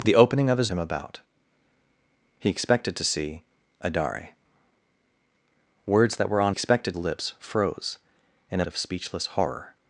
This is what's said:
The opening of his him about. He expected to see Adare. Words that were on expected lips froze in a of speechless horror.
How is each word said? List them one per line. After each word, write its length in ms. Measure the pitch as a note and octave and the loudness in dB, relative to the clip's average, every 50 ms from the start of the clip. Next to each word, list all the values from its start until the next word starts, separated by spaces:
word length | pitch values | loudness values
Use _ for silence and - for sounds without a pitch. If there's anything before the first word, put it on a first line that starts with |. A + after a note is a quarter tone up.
| - | 4
The 120 | A2 - | 6 8
opening 340 | A2+ A#2+ B2 - C#3 C#3 C3 | 8 8 8 6 0 2 2
of 80 | B2+ | 2
his 140 | B2 B2 G#2+ | 2 0 0
him 100 | F#2 F2 | -2 -2
about. 400 | E2+ D#2+ D#2+ C#2+ - - - - _ _ _ _ _ _ _ _ _ _ _ _ _ _ _ _ _ _ _ _ _ _ _ _ | -2 -4 -6 -8 -8 -10 -18 -20 _ _ _ _ _ _ _ _ _ _ _ _ _ _ _ _ _ _ _ _ _ _ _ _
He 100 | - G#2 | -2 0
expected 460 | F2 - - - A#2+ A#2+ - G2 F2 | 0 0 2 2 2 2 2 -6 -6
to 80 | - D#2 | -4 -4
see 400 | - - - D2+ D2+ D#2 E2+ _ _ _ _ _ _ _ _ - | -4 -2 -2 -4 -6 -8 -12 _ _ _ _ _ _ _ _ -6
Adare. 460 | F#2 D#2+ E2+ D#2 B1+ - G#1+ - - _ _ _ _ _ _ _ _ _ _ _ _ _ _ _ _ _ _ _ _ _ _ _ _ _ _ _ _ _ _ _ | -2 -2 0 -2 -2 -4 -8 -12 -16 _ _ _ _ _ _ _ _ _ _ _ _ _ _ _ _ _ _ _ _ _ _ _ _ _ _ _ _ _ _ _
Words 300 | - G2 G#2+ A#2 A2+ - | 2 4 4 4 4 2
that 120 | - G2+ G2 | -2 -2 0
were 140 | G#2 G2+ | 2 2
on 140 | G2+ G2+ | 2 0
expected 460 | G2 - - - A#2+ A#2+ - - F2 | 0 -2 2 2 2 2 2 -6 -6
lips 400 | F2 E2+ E2+ D#2 - - - - _ | -4 -4 -4 -6 -6 -8 -12 -12 _
froze 580 | - - - A2 G2+ F2 - - - - - - _ _ _ _ _ _ _ _ _ _ | -20 -4 -2 0 0 0 -2 -6 -12 -12 -12 -14 _ _ _ _ _ _ _ _ _ _
in 100 | G2 F#2 | -2 -2
a 40 | F2 | -2
of 100 | E2+ - | -2 -4
speechless 500 | - - - F#2 F2+ - - - F2 - | -10 -8 -6 -8 -8 -8 -8 -8 -8 -8
horror. 500 | - - - F#2 C#2 B1+ - - - _ _ _ | -6 -2 -2 -2 -2 -4 -10 -14 -18 _ _ _